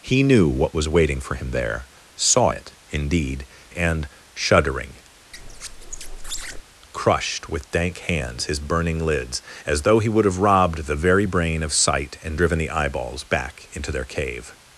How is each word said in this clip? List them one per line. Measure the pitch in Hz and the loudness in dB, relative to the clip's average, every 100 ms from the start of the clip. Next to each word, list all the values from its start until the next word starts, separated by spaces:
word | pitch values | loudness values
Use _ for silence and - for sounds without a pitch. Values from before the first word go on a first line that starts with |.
He | - 131 | 2 4
knew | 139 123 80 | 6 8 6
what | 64 76 | 2 0
was | 82 78 | 0 2
waiting | 82 76 67 | 4 4 0
for | - | -6
him | 65 64 | -6 -4
there; | 62 57 57 - - - | -4 -4 -6 -10 -20 -20
saw | - - 127 101 | -2 2 4 4
it, | - - - - | 0 -10 -20 -6
indeed, | 76 73 87 67 65 65 - - | -4 0 0 0 -6 -10 -20 -14
and, | - 85 80 73 - - | -4 -2 -2 -6 -12 -20
shuddering, | - - 92 76 65 62 - - - - - - - - - - - - - - - - - - - - | -8 4 4 4 -4 -10 -16 -20 -20 -20 -20 -18 -16 -16 -16 -14 -12 -10 -10 -8 -8 -10 -12 -16 -20 -14
crushed | - - 78 - - - | 0 2 2 0 -8 -8
with | 82 - | -8 -4
dank | 85 87 85 | -2 -2 -4
hands | - 82 62 60 - | -4 -4 -4 -6 -6
his | 73 | -6
burning | 73 85 85 82 | -2 0 0 -2
lids | 80 71 62 64 - - - | 0 -2 -4 -10 -10 -12 -4
as | 73 | 0
though | 104 110 | 4 4
he | 110 | 4
would | 107 104 | 4 4
have | 90 | 4
robbed | 101 95 90 80 | 4 6 4 0
the | 71 73 | -4 0
very | 87 98 | 4 4
brain | 104 87 82 80 | 2 0 0 -2
of | 78 | 0
sight | - - 71 71 - | 2 2 0 -4 -10
and | 82 | -8
driven | 80 85 82 | 0 2 2
the | 73 | -2
eyeballs | 78 73 67 60 65 | -2 -2 -4 -8 -10
back | - 71 64 - - | -4 -4 -4 -14 -16
into | - 71 | -10 -6
their | 69 67 | -6 -6
cave. | - 67 60 - - - | -6 -6 -8 -14 -20 -20